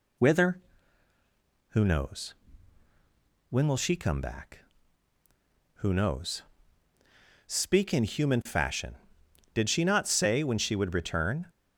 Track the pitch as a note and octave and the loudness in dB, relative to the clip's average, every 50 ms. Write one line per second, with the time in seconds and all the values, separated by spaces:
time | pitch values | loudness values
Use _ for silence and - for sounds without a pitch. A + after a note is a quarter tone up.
0 | _ _ _ _ A#2+ C#3 E3 F3 F3+ F3+ F3+ - _ _ - _ _ _ _ _ | _ _ _ _ 4 6 6 6 4 2 2 -4 _ _ -20 _ _ _ _ _
1 | _ _ _ _ _ _ _ _ _ _ _ _ _ _ - A2 G#2+ G2 E2 D2 | _ _ _ _ _ _ _ _ _ _ _ _ _ _ 0 2 4 4 2 2
2 | C#2 - - - - - - _ _ - - - - - - - - _ _ _ | 0 -4 -8 -12 -12 -14 -16 _ _ -20 -20 -20 -20 -20 -20 -20 -20 _ _ _
3 | _ _ _ _ _ _ _ _ _ _ - B2+ D3 D3+ C3+ B2+ - - F3 F3 | _ _ _ _ _ _ _ _ _ _ -2 0 0 2 0 -2 0 -2 -2 -2
4 | - F#2 D2 C#2 C2 B1 B1 C2+ - _ - - - _ _ _ _ _ _ _ | 0 -2 -2 -2 -4 -8 -10 -12 -16 _ -20 -20 -20 _ _ _ _ _ _ _
5 | _ _ _ _ _ _ _ _ _ _ _ _ _ _ _ - - G2+ F#2 F#2 | _ _ _ _ _ _ _ _ _ _ _ _ _ _ _ -4 0 0 2 2
6 | G#2 G2 C2+ C#2 F2 - - - - - _ _ _ _ _ _ _ _ _ _ | 2 0 -2 -4 -6 -10 -10 -10 -12 -20 _ _ _ _ _ _ _ _ _ _
7 | _ _ _ - - - - _ _ - - - - - F3+ G3 G3+ - - C#3 | _ _ _ -20 -20 -20 -20 _ _ -8 -6 -6 0 2 2 2 2 2 0 0
8 | A#2 G2+ - - D3 C#3+ C3 A#2+ - - - F2+ C#2+ C2+ - - - - C#2 - | 0 0 0 0 0 2 2 0 -2 -2 -2 -2 -2 -2 -4 -8 -8 -10 -14 -18
9 | - - - _ _ _ _ - _ _ _ A#2 A2 A2 - - E3 F#3 G3+ G#3 | -20 -20 -20 _ _ _ _ -20 _ _ _ -2 0 0 0 0 0 2 0 0
10 | - - - - - G#2 A2 C#3 D#3 C#3 A#2 G#2 - - A2 G2 G2+ F#2 E2+ F2 | 0 0 -2 0 2 2 0 0 0 -2 -2 -2 -2 -2 0 -2 -2 0 -2 -4
11 | E2 - - E2 D#2+ F2+ B2+ D#3+ F3+ - _ _ _ _ _ | -4 -2 -4 -2 -2 -2 -4 -6 -8 -10 _ _ _ _ _